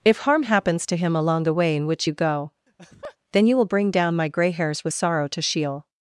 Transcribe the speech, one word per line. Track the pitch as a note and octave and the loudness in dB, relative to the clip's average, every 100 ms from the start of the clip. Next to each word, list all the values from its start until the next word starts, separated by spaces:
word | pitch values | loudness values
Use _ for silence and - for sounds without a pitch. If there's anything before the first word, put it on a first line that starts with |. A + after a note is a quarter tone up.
If | A3 A3 | 4 2
harm | - D#4 | 2 2
happens | A#3+ G#3 F#3 E3+ - | 4 2 2 -2 -2
to | E3+ | -2
him | F3 | 0
along | D#3+ D#3+ E3 | 0 2 0
the | D#3+ | 0
way | D#3+ E3+ | 2 0
in | D3+ | 0
which | D3+ E3 | -2 -2
you | - | -2
go, | D3 D#3+ D3 D3 _ _ _ C#4 - D5 _ _ | 0 -2 -2 -6 _ _ _ -20 -18 -18 _ _
then | G3 A3 | 2 4
you | C4 | 2
will | G#3 | 2
bring | G3+ G3+ | 0 0
down | F#3 F3 E3+ | 0 0 0
my | D#3 | -2
gray | E3+ F3 | 0 -2
hairs | E3+ D#3 D3+ | 0 -4 -2
with | E3 | -6
sorrow | - F3 E3 C#3+ | -2 -2 0 -2
to | - | -4
Sheol." | - E3 C#3+ C#3 _ _ | -4 -2 -4 -6 _ _